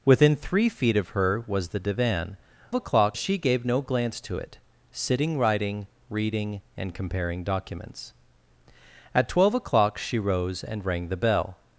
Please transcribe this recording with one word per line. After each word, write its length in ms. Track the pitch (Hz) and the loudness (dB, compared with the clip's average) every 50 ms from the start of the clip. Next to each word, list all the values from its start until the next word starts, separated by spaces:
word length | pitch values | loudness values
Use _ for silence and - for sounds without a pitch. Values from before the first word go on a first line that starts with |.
| _ | _
Within 320 | 139 131 - 147 151 151 | 6 6 8 8 4 4
three 320 | 139 - - 180 202 226 | 2 -2 -2 0 0 0
feet 300 | 233 - - 131 117 104 | 0 0 2 2 4 4
of 120 | 104 92 - | 2 0 0
her 340 | - 101 95 92 98 113 113 | -2 0 2 2 2 0 -2
was 240 | 107 98 98 90 82 | -2 -2 -2 -2 -2
the 100 | - 101 | -6 -4
divan, 580 | 92 101 98 110 123 120 101 85 85 90 98 - _ _ - _ - - - | -2 -2 -2 0 0 0 0 -2 -2 -6 -10 -16 _ _ -20 _ -12 -6 -6
o'clock 440 | 247 - - - 113 104 104 - | -6 -4 2 4 4 4 4 0
she 220 | - - - 196 185 | -4 -4 -2 -4 0
gave 260 | - 131 123 127 120 | 2 0 0 2 2
no 160 | 123 120 135 | 0 0 0
glance 400 | 135 - 131 123 120 117 113 - | 0 -2 -2 -2 -2 -2 -4 -8
to 160 | - - 92 | -8 -6 -6
it, 220 | 82 - - - - _ _ _ _ _ _ | -6 -6 -10 -16 -20 _ _ _ _ _ _
sitting 460 | - - - - 127 127 147 160 160 | -10 -10 -2 -2 0 0 0 -2 0
writing, 500 | 139 123 110 107 101 104 101 101 104 98 - _ _ _ _ | 2 2 2 2 0 -2 -4 -4 -6 -10 -12 _ _ _ _
reading, 520 | 107 107 107 110 104 107 104 104 104 98 _ _ _ | -2 -2 0 0 -2 -2 -4 -4 -6 -8 _ _ _
and 180 | - 95 95 90 | -8 -8 -6 -6
comparing 500 | - 98 87 - 92 87 85 87 90 87 | -6 -6 -4 -2 -2 -2 -2 -4 -4 -4
documents. 720 | 98 95 92 - - - 85 - - - - - - _ _ _ _ _ _ _ _ _ _ _ - - - - - - - - - - | -4 -4 -4 -4 -8 -12 -12 -12 -14 -16 -16 -18 -18 _ _ _ _ _ _ _ _ _ _ _ -20 -20 -20 -20 -20 -20 -20 -20 -2 0
At 140 | 131 123 - | 0 0 2
twelve 240 | - 175 190 208 208 | 2 4 4 4 2
o'clock 440 | 247 - - - 113 104 104 - | -2 -4 2 4 4 4 4 0
she 220 | - - - - 113 | -6 -8 -4 -4 -2
rose 440 | 98 101 95 90 90 92 95 90 - | 0 0 0 0 0 -2 -4 -6 -8
and 220 | - 110 107 90 | -8 -8 -4 -2
rang 220 | 95 87 87 87 | -2 -2 -2 -2
the 100 | 85 92 | -4 -4
bell. 420 | 87 117 113 107 90 85 95 92 _ _ _ _ | 0 2 2 2 2 0 -2 -10 _ _ _ _